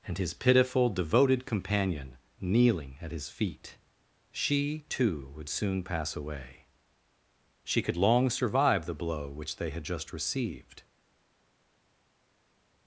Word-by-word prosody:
And 90 -4 -5
his 90 -3 -2
pitiful, 125 +2 +5
devoted 120 - +3
companion 95 - -2 0.2
kneeling 95 - +2
at 80 -2 -8
his 80 -4 -6
feet, - - -6 0.5
she, 145 +1 0
too, 75 - -1
would 75 -1 -10
soon 95 +1 -1
pass 80 -4 -3
away. 70 -3 -9 1.0
She - - +1
could - - -2
long 120 +8 +4
survive 125 - +2
the 85 - -4
blow 80 -2 -5
which 75 +2 -7
they - - -4
had 80 +2 -7
just - - -6
received. - - -4
90 Hz, 120 wpm, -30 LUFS, 75-125 Hz, 1.0 s, pitiful